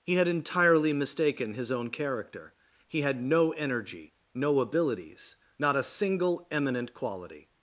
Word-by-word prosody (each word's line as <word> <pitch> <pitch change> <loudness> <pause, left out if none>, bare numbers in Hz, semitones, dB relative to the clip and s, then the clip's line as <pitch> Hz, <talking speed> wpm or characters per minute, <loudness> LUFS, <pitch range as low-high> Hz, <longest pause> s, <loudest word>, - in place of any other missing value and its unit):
He 180 - 0
had 180 -1 +4
entirely 165 -2 +4
mistaken 145 -4 0
his 125 +2 -4
own 120 -2 -3
character. 140 +1 -6 0.3
He 155 - -2
had 135 -3 -1
no 160 +5 +3
energy, 120 - -5 0.2
no 140 +2 +1
abilities, 155 +7 -3 0.2
not 145 -1 +2
a 140 - +1
single 180 -2 +2
eminent 125 -5 -2
quality. 90 -7 -9
145 Hz, 140 wpm, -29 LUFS, 125-165 Hz, 0.3 s, had